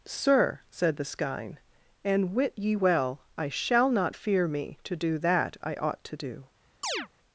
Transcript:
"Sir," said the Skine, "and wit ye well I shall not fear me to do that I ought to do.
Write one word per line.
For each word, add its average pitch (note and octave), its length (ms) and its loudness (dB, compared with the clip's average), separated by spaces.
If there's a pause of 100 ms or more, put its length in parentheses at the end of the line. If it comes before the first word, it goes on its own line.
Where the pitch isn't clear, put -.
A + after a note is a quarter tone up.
"Sir," - 580 2 (100)
said D#3+ 240 0
the D3 100 -4
Skine, C3+ 540 -6 (440)
"and G3 300 2
wit C4 240 0
ye G#3+ 180 0
well E3 460 2 (160)
I D#3 140 -4
shall A#3+ 400 2
not G#3 260 2
fear F#3+ 320 0
me D3 380 -4
to E3+ 140 -6
do D#3+ 220 0
that E3 440 2
I D#3 120 -4
ought - 280 -4
to - 140 -10
do. C3 300 -8 (880)